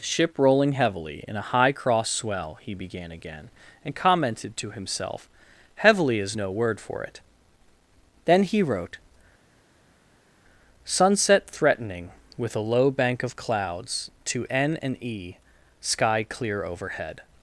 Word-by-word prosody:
"Ship 165 Hz, 0 st, +1 dB
rolling 140 Hz, +1 st, +5 dB
heavily 90 Hz, -, -2 dB
in 105 Hz, -, -8 dB
a -, -, -4 dB
high 125 Hz, +5 st, +3 dB
cross 115 Hz, -5 st, 0 dB
swell," 90 Hz, -8 st, -4 dB
he 110 Hz, -5 st, -9 dB
began 90 Hz, -2 st, -12 dB
again, 80 Hz, -2 st, -15 dB, 0.3 s
and 145 Hz, -, -8 dB
commented 125 Hz, -, +1 dB
to 105 Hz, -4 st, -6 dB
himself, 95 Hz, -3 st, -7 dB, 0.5 s
"Heavily 170 Hz, -, +5 dB
is 100 Hz, +3 st, -4 dB
no 100 Hz, -3 st, -4 dB
word 110 Hz, +1 st, -1 dB
for -, -, -9 dB
it." -, -, -13 dB, 1.0 s
Then 175 Hz, +4 st, +7 dB
he 205 Hz, +2 st, +1 dB
wrote: -, -, -3 dB, 1.9 s
"Sunset 200 Hz, +1 st, +5 dB
threatening, 95 Hz, -, 0 dB, 0.3 s
with 120 Hz, -2 st, -5 dB
a -, -, -1 dB
low 120 Hz, +5 st, +3 dB
bank 125 Hz, -2 st, 0 dB
of 125 Hz, -, -6 dB
clouds -, -, -4 dB, 0.2 s
to 120 Hz, -2 st, -2 dB
N. 140 Hz, +5 st, +1 dB
and 130 Hz, -2 st, -4 dB
E. 105 Hz, -7 st, -9 dB, 0.4 s
Sky 110 Hz, 0 st, +1 dB
clear 105 Hz, -3 st, -5 dB
overhead." 85 Hz, -, -9 dB
115 Hz, 135 wpm, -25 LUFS, 100-140 Hz, 1.9 s, Then